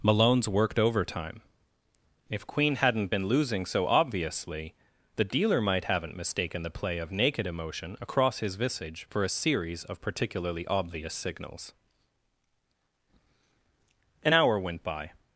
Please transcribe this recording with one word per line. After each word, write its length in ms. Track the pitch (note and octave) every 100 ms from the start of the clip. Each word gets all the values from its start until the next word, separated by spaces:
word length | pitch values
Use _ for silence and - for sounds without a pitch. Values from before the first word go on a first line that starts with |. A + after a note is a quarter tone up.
Malone's 460 | G#2+ G#2+ A2+ B2+ A2
worked 300 | G2 G#2+ -
overtime. 600 | A2+ A2+ F2 F2 E2 - _ _ _ _ _ _ _ _ _
If 200 | G#2+ -
Queen 280 | - D3+
hadn't 360 | C#3 C3 A2+ G2
been 180 | G2+ F#2+
losing 380 | C3+ C3+ G2
so 200 | F2+ G#2
obviously, 880 | F2+ B2 D#3+ G2+ D#2+ - - D#2 D#2+ _ _ _ _ -
the 80 |
dealer 360 | G2+ C3+ A3 D#3+
might 240 | G2+ F#2
haven't 300 | - F#2 D#2+
mistaken 480 | F2 E2+ - F2 -
the 80 | E2
play 280 | - F#2+ E2+
of 120 | E2
naked 340 | F#2+ C3 -
emotion 520 | F#2 E2+ D#2+ - E2+ -
across 380 | - - C3 -
his 160 | G#2
visage 520 | F#2+ B2+ - D#2+ D#2+ -
for 160 | G#2+
a 40 | F#2+
series 540 | - D#3+ B2+ E2 E2+
of 180 | - F2
particularly 640 | - - - F#2+ F2 E2+ E2+
obvious 460 | G2 F2 E2+ D#2+
signals. 600 | - F#2 E2 D2 - - _ _ _ _ _ _ _ _ _ _ _ _ _ _ _ _ _ _ _ _ _ _ _ _ _
An 120 | D3
hour 260 | E3 C#3+ G#2+
went 240 | F2+ E2+
by. 300 | - D#2 D#2 - _